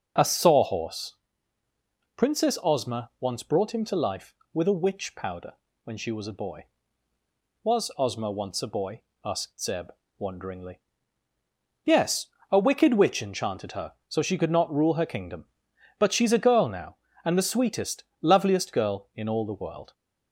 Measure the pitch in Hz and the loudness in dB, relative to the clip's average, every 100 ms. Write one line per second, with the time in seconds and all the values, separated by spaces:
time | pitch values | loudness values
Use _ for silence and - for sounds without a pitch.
0 | _ - 143 - 175 143 107 90 80 - | _ 0 0 4 6 6 4 -2 -6 -10
1 | - _ _ _ _ _ _ _ _ _ | -14 _ _ _ _ _ _ _ _ _
2 | _ - 262 302 311 - 175 147 117 120 | _ 0 2 4 0 2 0 0 0 -6
3 | 117 _ 127 120 - 151 214 226 214 185 | -8 _ -4 -4 0 2 2 -2 -2 0
4 | 113 95 - _ _ 160 170 185 190 190 | 0 -4 -12 _ _ -2 0 0 -2 -2
5 | - - 92 87 - _ _ _ - 110 | -12 -8 -8 -8 -14 _ _ _ -12 -8
6 | - 107 101 98 101 80 - _ _ _ | -6 -6 -8 -8 -10 -10 -20 _ _ _
7 | _ _ _ _ _ _ 220 233 - - | _ _ _ _ _ _ -2 -2 -2 -2
8 | 127 107 110 101 98 - 117 107 95 107 | -2 -2 -4 -4 -6 -6 -6 -4 -6 -10
9 | _ _ 107 95 - - - 92 85 _ | _ _ -8 -8 -8 -10 -6 -6 -8 _
10 | _ _ 101 90 95 92 92 90 _ _ | _ _ -8 -8 -12 -10 -14 -16 _ _
11 | _ _ _ _ _ _ _ _ - 320 | _ _ _ _ _ _ _ _ 2 2
12 | - - - _ _ 196 214 269 311 220 | 2 -4 -8 _ _ 2 4 4 4 6
13 | 175 - 101 98 110 95 101 98 80 _ | 2 2 -8 -6 -6 -6 -10 -10 -10 _
14 | _ - 151 180 165 170 165 147 160 160 | _ -2 -2 0 2 2 2 2 2 2
15 | 160 113 90 85 - _ _ _ - _ | -2 -6 -8 -12 -14 _ _ _ -20 _
16 | 202 - 233 226 240 240 139 92 78 _ | 0 2 2 4 6 4 2 -4 -12 _
17 | _ _ 170 180 185 233 254 - 98 - | _ _ 0 0 2 0 -2 -2 -6 -8
18 | _ _ 160 190 196 185 - 135 104 98 | _ _ 4 6 6 0 0 0 0 -2
19 | _ - 107 113 107 98 85 76 - _ | _ -8 -4 -2 -4 -6 -8 -10 -18 _
20 | _ _ _ | _ _ _